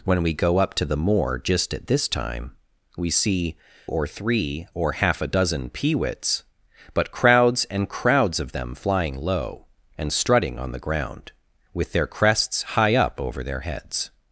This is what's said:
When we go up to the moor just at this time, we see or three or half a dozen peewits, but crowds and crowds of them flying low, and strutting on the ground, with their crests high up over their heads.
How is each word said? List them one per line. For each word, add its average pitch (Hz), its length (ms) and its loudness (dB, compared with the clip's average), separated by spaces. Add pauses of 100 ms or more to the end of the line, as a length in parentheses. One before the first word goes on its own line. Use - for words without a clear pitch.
When 92 200 2
we 82 100 2
go 87 240 2
up 95 180 2
to 90 100 0
the 71 120 -2
moor 76 400 2
just - 360 -2
at - 140 -10
this 139 200 0
time, 58 460 -6 (440)
we 87 120 -2
see 87 460 0 (300)
or 76 220 -2
three 90 680 -2
or 80 200 -2
half 87 280 0
a 78 60 -2
dozen 78 420 0
peewits, - 760 -2 (500)
but - 180 0
crowds 123 540 4
and 101 240 -2
crowds 123 500 2
of 69 140 -6
them 64 220 -6
flying 87 420 0
low, 71 500 -4 (300)
and 76 160 -4
strutting 85 460 2
on 64 120 -6
the 60 80 -8
ground, - 540 -6 (400)
with 85 200 -4
their 78 140 2
crests - 560 0
high 110 320 2
up 95 260 0
over 64 220 -4
their 65 180 -4
heads. - 500 -8 (220)